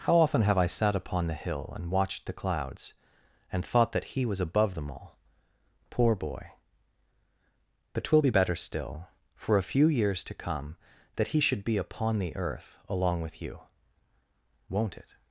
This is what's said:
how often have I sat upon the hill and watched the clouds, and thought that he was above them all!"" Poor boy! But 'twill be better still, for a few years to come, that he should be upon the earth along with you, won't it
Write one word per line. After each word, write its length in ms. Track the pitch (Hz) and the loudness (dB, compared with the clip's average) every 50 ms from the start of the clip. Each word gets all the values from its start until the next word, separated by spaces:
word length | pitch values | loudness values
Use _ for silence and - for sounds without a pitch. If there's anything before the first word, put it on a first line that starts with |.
| - | 2
how 100 | - 170 | 4 4
often 260 | 170 160 147 - 135 | 6 4 4 4 2
have 160 | 104 104 98 | 4 4 4
I 80 | 92 90 | 4 4
sat 300 | 87 - - 113 104 101 | 4 4 2 2 2 2
upon 320 | 95 - - - 90 85 | 0 -2 -2 -2 0 0
the 80 | 82 80 | 0 -2
hill 360 | 76 - 90 78 71 69 73 - | -4 -4 -4 -4 -4 -6 -8 -8
and 160 | 87 87 85 | -8 -4 0
watched 340 | 92 95 95 92 - - _ | 2 2 2 2 -2 -8 _
the 160 | - 95 - | -10 -8 -4
clouds, 540 | - 95 87 78 69 65 - - - - - _ _ _ _ _ _ _ _ _ _ _ - | -2 -2 0 0 -2 -6 -8 -10 -12 -12 -12 _ _ _ _ _ _ _ _ _ _ _ -4
and 100 | 92 87 | -4 -2
thought 280 | - - 123 113 - | 2 4 4 4 4
that 240 | - 98 - - - | 2 -4 -4 -2 -4
he 100 | 135 127 | -4 -2
was 160 | 113 101 92 | -2 0 -2
above 320 | - 82 - 107 110 101 90 | -2 0 2 2 2 2 0
them 160 | 82 73 71 | -6 -6 -6
all!"" 300 | 69 - - - _ _ _ _ _ _ _ _ _ _ _ _ _ _ _ _ | -8 -10 -14 -18 _ _ _ _ _ _ _ _ _ _ _ _ _ _ _ _
Poor 240 | - - 120 117 110 | 0 2 2 2 2
boy! 380 | 92 - 76 67 - - - - _ _ _ _ _ _ _ _ _ _ _ _ _ _ _ _ _ _ _ _ _ _ _ _ _ _ _ _ | 0 -2 -6 -6 -8 -12 -14 -20 _ _ _ _ _ _ _ _ _ _ _ _ _ _ _ _ _ _ _ _ _ _ _ _ _ _ _ _
But 120 | - - | -6 0
'twill 180 | - - 156 | 4 4 6
be 80 | 143 | 6
better 280 | 135 107 95 92 92 87 | 6 4 4 2 2 0
still, 520 | - - - - 80 67 58 71 76 85 - _ _ _ _ _ | -2 -4 -4 -4 -6 -6 -6 -8 -10 -12 -14 _ _ _ _ _
for 220 | _ - - 110 | _ 0 2 2
a 160 | 98 92 - - | 2 2 0 2
few 140 | 131 147 | 2 2
years 360 | 165 151 123 107 101 95 - - | 4 4 2 2 0 0 -2 -6
to 100 | - - | -8 -10
come, 420 | - - 90 80 73 69 73 78 _ _ _ _ _ _ _ _ | -8 -6 -4 -4 -4 -6 -10 -12 _ _ _ _ _ _ _ _
that 140 | - 107 - | -4 -2 0
he 100 | - 156 | 0 0
should 260 | 147 - 131 104 98 | 2 0 -2 -2 -2
be 120 | - 113 | -2 -2
upon 420 | 101 90 _ - - 113 110 110 104 | -2 -2 _ -6 -4 -2 0 0 0
the 160 | 92 82 - | -2 -2 -4
earth 420 | - 90 78 60 - - - - _ _ | -4 -4 -4 -4 -6 -12 -20 -20 _ _
along 360 | - 101 92 92 90 87 85 82 | -6 -2 0 0 0 0 0 -4
with 180 | 78 - - | -6 -8 -8
you, 200 | 85 65 55 - - _ _ _ _ _ _ _ _ _ _ _ _ _ _ _ _ _ _ _ _ _ | -10 -10 -10 -12 -18 _ _ _ _ _ _ _ _ _ _ _ _ _ _ _ _ _ _ _ _ _
won't 300 | 90 101 113 101 - - | -2 -2 -2 -2 -4 -10
it 160 | - - - _ _ _ | -18 -20 -20 _ _ _